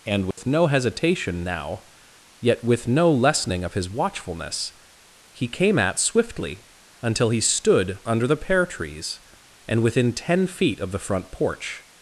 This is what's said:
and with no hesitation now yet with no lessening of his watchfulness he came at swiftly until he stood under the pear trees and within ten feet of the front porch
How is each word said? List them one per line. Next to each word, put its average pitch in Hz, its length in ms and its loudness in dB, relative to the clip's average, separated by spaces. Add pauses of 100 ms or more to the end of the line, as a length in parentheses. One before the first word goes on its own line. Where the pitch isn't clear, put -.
and 101 200 0
with - 200 -6
no 156 220 4
hesitation 127 760 0
now 85 400 -6 (560)
yet 117 240 2
with 117 240 2
no 160 240 4
lessening 120 520 2
of 87 120 -6
his 90 140 -2
watchfulness 92 840 -6 (580)
he - 160 -4
came 185 300 2
at 95 220 2
swiftly - 680 -2 (360)
until 117 280 2
he 117 100 2
stood 98 680 2
under 113 200 0
the 143 120 2
pear 180 300 0
trees 78 540 -10 (460)
and 110 160 2
within 117 300 2
ten 180 340 0
feet 160 340 0
of 92 120 -6
the 98 60 -4
front 92 340 -4
porch - 520 -4 (180)